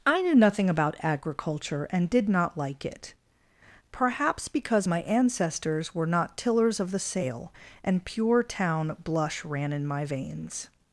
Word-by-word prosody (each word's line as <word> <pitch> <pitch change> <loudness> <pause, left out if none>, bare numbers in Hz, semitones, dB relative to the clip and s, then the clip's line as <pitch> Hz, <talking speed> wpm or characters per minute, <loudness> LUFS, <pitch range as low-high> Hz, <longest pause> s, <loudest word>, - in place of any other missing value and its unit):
I 295 +6 +5
knew 350 -5 +3
nothing 205 -4 +7
about 155 -2 +1
agriculture 150 -1 -3
and 175 -1 +1
did 245 -3 +3
not 175 -5 +2
like 140 -1 -6
it; - - -10 0.8
perhaps 260 +4 0
because 225 - +1
my 170 -2 +1
ancestors 175 -8 0
were 165 -1 -1
not 170 0 0
tillers 230 -2 +2
of 190 -2 -2
the 195 - -1
sail 130 -12 -4 0.3
and 185 -2 0
pure 235 +2 +2
town 160 -8 -2
blush 160 -2 -2
ran 145 -1 -4
in 145 0 -3
my 145 +1 -3
veins. 80 - -7
170 Hz, 155 wpm, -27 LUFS, 150-225 Hz, 0.8 s, nothing